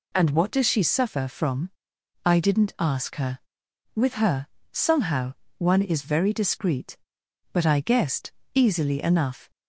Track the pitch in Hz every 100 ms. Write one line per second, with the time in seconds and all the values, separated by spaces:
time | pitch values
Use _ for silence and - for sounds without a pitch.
0 | _ 190 160 143 202 269 240 226 175 -
1 | 247 143 131 - 143 127 175 _ _ _
2 | _ _ 180 175 196 202 208 - 165 131
3 | - - 131 131 _ _ _ _ _ 220
4 | 254 220 214 135 139 - - - - 320
5 | 170 139 127 - - _ 170 190 185 156
6 | - 151 196 214 202 - 185 131 - -
7 | _ _ _ _ _ 175 156 147 139 247
8 | 147 - - - - 269 247 165 143 139
9 | 170 175 135 - - _